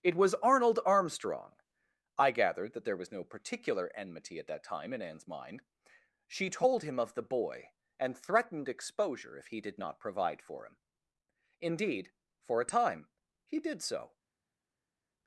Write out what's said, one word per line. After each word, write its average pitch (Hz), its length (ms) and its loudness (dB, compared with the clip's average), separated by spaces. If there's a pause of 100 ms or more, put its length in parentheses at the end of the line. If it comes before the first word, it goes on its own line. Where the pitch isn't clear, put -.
It 180 120 4
was 185 200 6
Arnold 233 500 6
Armstrong. 151 680 2 (640)
I 139 140 6
gathered 104 420 2
that 113 120 -10
there 101 120 0
was 87 140 -10
no 92 140 -8
particular 110 680 -4
enmity 87 440 -10
at - 80 -12
that 76 160 -8
time 90 300 -8
in 120 80 -8
Anne's 80 260 -12
mind. 76 340 -12 (680)
She 190 220 -4
told 247 340 4
him 135 160 -2
of 113 160 0
the 117 80 -2
boy, 92 480 -2 (280)
and 131 180 -2
threatened 180 520 0
exposure - 680 -4
if 69 100 -16
he 110 120 -8
did 101 180 -10
not 87 220 -8
provide 90 420 -2
for 62 240 -12
him. 55 120 -20 (800)
Indeed, 165 540 -2 (260)
for 117 220 0
a 123 100 -2
time, 143 380 0 (360)
he 311 140 -4
did 302 240 -6
so. - 300 -6 (1160)